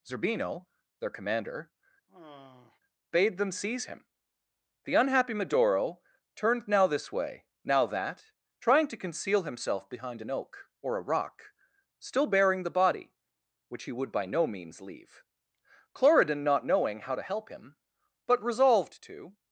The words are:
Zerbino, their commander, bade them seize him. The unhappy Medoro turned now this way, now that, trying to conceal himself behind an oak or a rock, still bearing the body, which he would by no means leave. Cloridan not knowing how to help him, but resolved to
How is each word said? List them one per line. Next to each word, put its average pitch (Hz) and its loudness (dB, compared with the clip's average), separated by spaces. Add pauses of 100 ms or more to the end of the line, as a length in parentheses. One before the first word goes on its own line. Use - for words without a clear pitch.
Zerbino, 127 -4 (340)
their 107 -4
commander, 104 -6 (1400)
bade 185 2
them 196 -2
seize 220 -6
him. - -16 (760)
The 143 -4
unhappy 254 2
Medoro 135 2 (360)
turned 233 -2
now 196 4
this 147 -4
way, 78 -4 (180)
now 135 2
that, 101 -6 (320)
trying 285 4
to 220 -10
conceal 190 -2
himself 117 -4
behind 120 -10
an 110 -8
oak - -8 (120)
or 123 -2
a 90 -4
rock, 117 -4 (460)
still - 0
bearing 190 2
the 170 -4
body, 180 0 (560)
which - -10
he 131 -8
would 123 -4
by 101 0
no 143 0
means 90 -10
leave. 80 -16 (720)
Cloridan 196 4
not 143 4
knowing 131 2
how 127 -4
to - -6
help 214 -6
him, 123 -18 (500)
but 240 2
resolved 226 2
to 101 -16 (160)